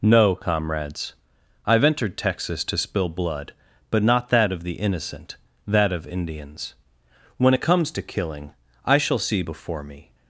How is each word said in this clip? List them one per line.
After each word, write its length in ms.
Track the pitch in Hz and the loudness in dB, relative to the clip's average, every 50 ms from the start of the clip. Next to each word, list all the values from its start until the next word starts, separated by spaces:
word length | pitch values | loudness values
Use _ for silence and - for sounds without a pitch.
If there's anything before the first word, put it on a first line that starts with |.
"No, 340 | - 107 113 117 110 101 90 | 6 8 8 8 6 6 4
comrades. 760 | - - 92 82 80 78 78 80 78 76 73 73 - - - - _ _ _ _ _ _ _ _ _ _ | 0 -2 -2 -2 -2 -2 -2 -4 -4 -4 -6 -8 -10 -12 -12 -12 _ _ _ _ _ _ _ _ _ _
I've 180 | 104 113 113 127 | 2 2 4 4
entered 340 | 151 156 - 120 98 - | 2 2 0 -4 -4 -4
Texas 460 | - - 101 87 - - - 85 80 - | -2 -4 -2 -2 -2 -6 -6 -6 -6 -4
to 120 | - - | -4 -4
spill 320 | 87 - - - 101 92 85 | -4 -6 -2 -2 -2 -2 -2
blood, 440 | 80 92 87 85 76 71 73 - - _ _ _ _ _ _ _ | -2 -4 -4 -4 -4 -6 -8 -12 -16 _ _ _ _ _ _ _
but 100 | - 110 | 0 2
not 280 | 104 113 123 123 120 - | 4 4 2 2 2 2
that 220 | - 117 110 95 | 2 2 4 2
of 120 | 92 85 82 | -2 -4 -6
the 160 | 87 85 - | -8 -6 -2
innocent 580 | 104 101 95 82 - - - 73 80 - - - _ _ _ _ _ | -2 -2 -2 -2 -6 -8 -12 -14 -14 -16 -18 -20 _ _ _ _ _
that 240 | 104 104 104 104 95 | 0 2 2 4 2
of 160 | 90 85 78 | 0 -4 -6
Indians. 680 | 73 85 95 87 82 78 76 73 71 73 71 - - - _ _ _ _ _ _ _ _ _ _ _ _ | -6 -4 -4 -4 -4 -6 -10 -12 -14 -14 -14 -14 -14 -16 _ _ _ _ _ _ _ _ _ _ _ _
When 160 | - 127 131 | 2 4 4
it 100 | 131 127 | 4 4
comes 300 | - 156 180 180 160 - | 4 2 4 4 2 0
to 100 | - - | -4 -8
killing 520 | - - - 107 87 80 76 73 73 76 _ _ _ _ _ _ _ | -8 -4 -4 -4 -4 -2 -6 -8 -10 -14 _ _ _ _ _ _ _
I 120 | - 139 | 2 2
shall 220 | 147 - - 143 113 | 2 4 0 -2 -2
see 240 | - - 110 95 | 0 -2 -2 -2
before 440 | 85 80 78 - - - 85 76 73 | -2 -4 -8 -10 -8 -8 -8 -6 -8
me 280 | 71 71 71 - _ _ _ _ | -12 -14 -18 -20 _ _ _ _